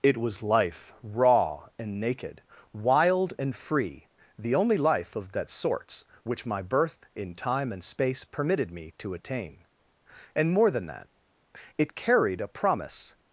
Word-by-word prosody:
It 140 -3 +6
was 115 -4 -3
life 105 -7 +1
raw 120 +3 +4
and 105 -3 -6
naked, 120 +4 -4 0.3
wild 175 - +4
and 135 -2 -3
free - - -3 0.3
the 115 +4 -1
only 210 +3 +4
life 155 +2 +1
of 95 -2 -7
that - - -3
sorts - - -3 0.2
which - - -5
my 100 -1 -3
birth 135 - +1 0.2
in 95 -4 -8
time 125 +5 -1
and 90 -2 -10
space 130 +6 -1
permitted 145 - -1
me 85 -2 -13
to 100 -3 -6
attain. 95 - -7 0.7
And 160 +2 +3
more 215 +2 +6
than 90 - -3
that. 75 - -13 0.7
It 150 0 0
carried 225 - +3
a - - -3
promise. - - -2
120 Hz, 155 wpm, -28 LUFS, 100-145 Hz, 0.7 s, It